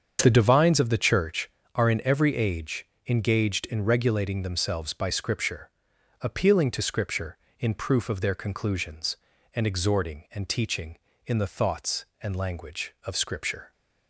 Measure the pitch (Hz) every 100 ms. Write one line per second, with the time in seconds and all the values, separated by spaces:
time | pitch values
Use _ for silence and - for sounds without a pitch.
0 | _ - 131 117 107 135 170 143 120 113
1 | - 107 80 - - _ _ - 117 113
2 | 131 139 151 127 107 82 80 - - _
3 | - 120 104 113 107 95 - 110 101 123
4 | 120 107 98 98 92 90 - 85 80 -
5 | 95 - - 104 - - - _ _ _
6 | _ _ 120 - 190 202 139 - - -
7 | 101 - 82 - _ _ 117 107 - 131
8 | - 98 98 92 104 95 107 98 - 78
9 | - - _ _ _ - 110 92 95 101
10 | 82 76 - 107 95 - 110 - 80 -
11 | _ _ - 113 98 - 104 82 - -
12 | - _ 104 92 95 85 78 - - _
13 | - 95 - 82 - - - _ _ _